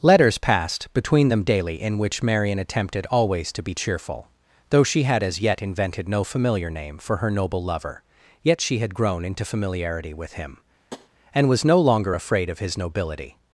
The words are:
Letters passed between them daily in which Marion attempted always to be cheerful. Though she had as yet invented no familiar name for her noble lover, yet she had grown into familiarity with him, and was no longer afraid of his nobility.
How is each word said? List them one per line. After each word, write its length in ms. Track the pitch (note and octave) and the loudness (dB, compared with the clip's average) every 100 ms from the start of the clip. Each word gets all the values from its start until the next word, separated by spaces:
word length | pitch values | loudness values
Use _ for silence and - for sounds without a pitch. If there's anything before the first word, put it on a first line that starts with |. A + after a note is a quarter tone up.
Letters 320 | D#3+ F#3+ B2+ - | 8 8 6 4
passed 520 | - G2 E2 - - | 2 2 2 -8 -4
between 320 | - - D3+ C#3 | -4 2 4 4
them 160 | A2+ | 2
daily 360 | F2+ G2+ E2+ E2 | 2 0 0 -4
in 200 | G#2+ G#2 | -4 -2
which 240 | G#2 - | -2 -2
Marion 340 | A#2+ G#2+ G#2 G2 | 0 0 0 -2
attempted 480 | F#2 A#2 G2+ G2+ F#2 | -4 -4 -4 -6 0
always 420 | B2 A2 F2+ E2 | 0 2 0 -4
to 100 | - | -8
be 120 | E2+ | -8
cheerful. 560 | F2 - E2+ - B1 - _ _ _ _ | -6 -4 -4 -6 -12 -12 _ _ _ _
Though 140 | C#3+ | 4
she 200 | C#3 D#3+ | 4 2
had 180 | C3+ A#2+ | 2 0
as 200 | F#2+ E2+ | 0 -2
yet 200 | G#2+ G2 | -2 -2
invented 460 | G2+ F#2 F#2+ F2+ F2+ | -4 -4 -4 -4 -4
no 160 | G#2 | -4
familiar 460 | G2 C3 B2 G#2 E2+ | -2 -2 0 -2 -4
name 300 | D#2+ D2 D2 | -8 -10 -14
for 180 | - G2+ | -6 -2
her 120 | A2 | 0
noble 320 | G2+ F#2+ F#2 | 0 -2 -2
lover, 400 | F2+ E2 D2 - _ _ _ _ | -4 -4 -6 -12 _ _ _ _
yet 200 | D3 E3 | 0 0
she 160 | - A#2 | 0 -2
had 180 | A2+ | -2
grown 300 | G2 G#2+ F2 | -2 -2 0
into 200 | F2+ G2 | -4 -6
familiarity 680 | G#2 A2 G2 F2+ E2+ E2 D#2+ | -6 -4 -4 -4 -4 -6 -8
with 200 | D#2 E2 | -10 -12
him, 240 | - D2 C2+ _ _ _ - _ _ _ | -10 -12 -14 _ _ _ -20 _ _ _
and 140 | C#3+ C3+ | 2 4
was 160 | B2 | 4
no 160 | D3+ F3+ | 6 6
longer 340 | D3 A2 G2 | 6 4 2
afraid 380 | E2 - G#2 F2 | -2 0 0 0
of 80 | E2 | -4
his 180 | G2 G2+ | -6 -4
nobility. 640 | F2 F2+ E2 D2 C#2+ _ _ | -4 -4 -4 -6 -12 _ _